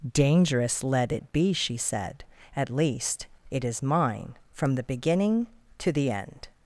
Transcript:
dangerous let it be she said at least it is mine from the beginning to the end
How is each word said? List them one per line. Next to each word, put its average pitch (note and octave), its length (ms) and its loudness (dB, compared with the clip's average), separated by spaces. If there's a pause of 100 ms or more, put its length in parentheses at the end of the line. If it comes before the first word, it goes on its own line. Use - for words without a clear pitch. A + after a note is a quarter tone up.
dangerous C#3+ 760 4
let C3 280 2
it - 200 -6
be F3+ 220 2
she A#2+ 240 -4
said - 460 -6 (320)
at C#3 160 -2
least B2+ 560 -2 (240)
it C3 120 -4
is A#2+ 200 -4
mine C3+ 520 0 (160)
from C#3 220 0
the B2+ 100 -2
beginning F#3+ 640 0 (320)
to - 140 -2
the C#3 180 0
end - 380 -8 (180)